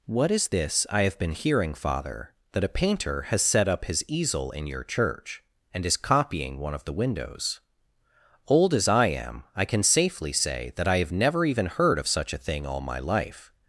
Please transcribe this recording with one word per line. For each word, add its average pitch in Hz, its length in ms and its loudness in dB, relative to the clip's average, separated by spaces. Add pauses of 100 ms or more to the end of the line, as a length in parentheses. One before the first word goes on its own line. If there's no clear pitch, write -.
"What 123 260 0
is 214 160 0
this 80 420 0
I 104 140 2
have 98 160 2
been 85 120 0
hearing, 92 420 0
Father, 67 600 -6 (200)
that 95 100 2
a 98 60 0
painter 113 540 0
has - 180 0
set 104 260 4
up 92 180 -2
his - 220 -2
easel 147 440 -2
in 76 160 -6
your 65 160 -8
church, - 600 -4 (300)
and 90 120 -4
is 87 120 0
copying 76 600 0
one 73 160 -4
of 71 120 -8
the 73 80 -6
windows? 95 680 -4 (880)
Old 170 260 6
as 98 140 2
I 110 200 6
am, 60 360 -4 (120)
I 95 100 2
can 104 180 0
safely 151 500 2
say 62 420 -2
that 90 120 0
I 92 100 4
have 85 140 2
never 147 340 2
even 117 220 2
heard 139 320 2
of 71 100 -4
such - 260 -2
a 71 40 -6
thing 73 280 -4
all 67 140 -4
my 64 180 -6
life! 80 540 -4 (160)